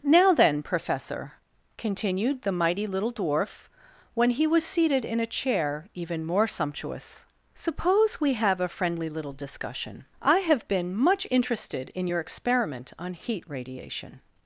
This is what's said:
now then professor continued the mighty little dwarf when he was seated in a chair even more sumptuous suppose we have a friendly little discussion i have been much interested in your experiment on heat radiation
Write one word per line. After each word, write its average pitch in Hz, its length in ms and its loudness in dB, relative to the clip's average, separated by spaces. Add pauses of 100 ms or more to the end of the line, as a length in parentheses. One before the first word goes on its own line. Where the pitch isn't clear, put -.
now 339 300 8
then 151 300 6
professor 135 680 -4 (440)
continued 208 640 -2
the 202 100 -2
mighty 175 360 0
little 202 260 -2
dwarf 165 540 -2 (480)
when 240 160 4
he 269 160 2
was 311 180 4
seated 294 400 2
in 226 160 -2
a 226 80 0
chair 160 680 -2
even 160 320 -4
more 190 220 2
sumptuous - 800 -6 (280)
suppose 392 680 0
we 277 140 2
have 202 260 0
a 180 80 0
friendly 170 400 -2
little 151 240 -6
discussion 123 720 -8 (160)
i 330 180 4
have 320 300 0
been 180 260 -2
much 285 360 2
interested 226 640 -2
in 180 120 -2
your 175 160 0
experiment 165 760 -4
on 180 160 -8
heat 214 320 -6
radiation 131 760 -10 (240)